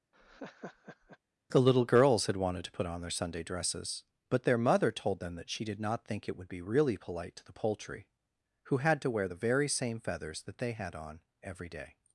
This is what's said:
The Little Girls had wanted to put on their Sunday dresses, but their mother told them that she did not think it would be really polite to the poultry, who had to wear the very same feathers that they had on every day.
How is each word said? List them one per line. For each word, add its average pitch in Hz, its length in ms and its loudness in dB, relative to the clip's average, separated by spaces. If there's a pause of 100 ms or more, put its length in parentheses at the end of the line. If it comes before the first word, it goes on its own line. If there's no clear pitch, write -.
(1500)
The 143 80 8
Little 127 240 8
Girls 120 440 8
had 98 100 -2
wanted 90 260 -2
to - 80 -12
put - 140 -4
on 87 160 -6
their 85 100 -6
Sunday 85 320 -4
dresses, 87 600 -6 (240)
but 127 140 0
their 127 140 4
mother 139 320 4
told 98 320 -4
them 87 180 -8
that 82 120 -14
she - 160 -8
did 104 160 -8
not 110 240 -4
think 104 240 -6
it - 80 -6
would 92 120 -16
be 90 120 -10
really 113 380 0
polite 85 380 -10
to - 80 -20
the - 120 -20
poultry, 110 520 -4 (560)
who 139 140 -2
had 151 220 2
to 139 100 -2
wear 101 180 0
the 87 100 -8
very 127 320 0
same 117 320 -4
feathers 80 420 -6
that - 160 -14
they 120 140 -4
had 98 240 -8
on 78 240 -12 (240)
every 90 240 -10
day. 76 300 -14 (160)